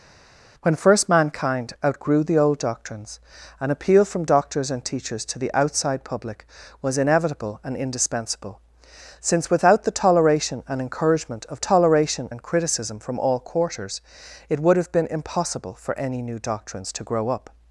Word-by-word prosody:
When 170 -3 +3
first 195 +5 +6
mankind 150 -7 +1
outgrew 145 +2 +2
the 160 0 +2
old 150 -1 +4
doctrines, 115 - -7 0.4
an 135 - -3
appeal 195 +7 +5
from 190 -4 -5
doctors 145 -2 +1
and 125 -2 -5
teachers 125 -5 -5
to - - -6
the 125 -2 -4
outside 140 -1 +1
public 115 -3 -10 0.3
was 135 0 -2
inevitable 145 -7 +1
and 130 -1 -7
indispensable, 125 -3 -3 0.6
since 170 -1 0
without 180 +5 +6
the 220 - 0
toleration 160 - +3
and 135 -1 -4
encouragement 150 -3 -1
of 145 -4 -13
toleration 155 - +3
and 120 0 -13
criticism 120 -11 -1
from 125 +4 -8
all 130 -2 +1
quarters, 125 - -4 0.5
it 155 - -1
would 175 +3 +5
have 175 -1 -1
been 165 -2 +1
impossible 160 - -5
for - - -7
any 130 -2 -5
new 120 -1 -8
doctrines 105 -3 -7
to - - -8
grow 115 +1 -3
up. 125 -5 -5
140 Hz, 155 wpm, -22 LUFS, 120-165 Hz, 0.6 s, first